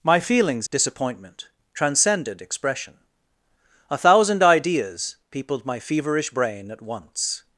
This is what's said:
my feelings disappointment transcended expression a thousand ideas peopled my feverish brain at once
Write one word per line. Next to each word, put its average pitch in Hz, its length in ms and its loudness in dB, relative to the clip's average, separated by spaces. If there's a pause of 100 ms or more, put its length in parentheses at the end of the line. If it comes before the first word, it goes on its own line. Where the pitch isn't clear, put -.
my 165 160 4
feelings 170 520 0
disappointment 123 760 -6 (260)
transcended 143 680 -2
expression - 520 -8 (960)
a 143 80 -4
thousand 202 440 6
ideas 156 760 2 (140)
peopled 135 340 -8
my 123 140 -6
feverish 151 500 -4
brain 107 420 -4
at 110 100 -14
once - 640 -8 (140)